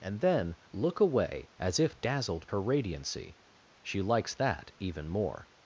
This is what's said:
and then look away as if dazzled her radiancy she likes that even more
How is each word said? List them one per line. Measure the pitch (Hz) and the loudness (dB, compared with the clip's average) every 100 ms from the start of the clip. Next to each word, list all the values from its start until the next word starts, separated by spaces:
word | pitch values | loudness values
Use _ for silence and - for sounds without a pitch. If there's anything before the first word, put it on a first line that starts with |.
and | 95 104 | -4 0
then | 180 147 87 82 - | 2 4 0 -4 -10
look | - 147 - | -2 -2 2
away | 196 123 85 69 - - | 4 4 2 -2 -10 -2
as | 92 - | 0 2
if | 156 - | 0 0
dazzled | 117 139 110 82 - | -2 0 -2 -4 -2
her | 101 | -2
radiancy | 98 143 104 73 69 - - - - - - - | 2 2 0 -4 -6 -8 -10 -16 -20 -20 -20 -16
she | - 98 | -6 -2
likes | 95 117 - - | 2 2 0 0
that | 135 - - - | 0 0 -8 -6
even | 95 80 76 | -6 -4 -4
more | 95 92 50 - - | 0 -2 -4 -14 -20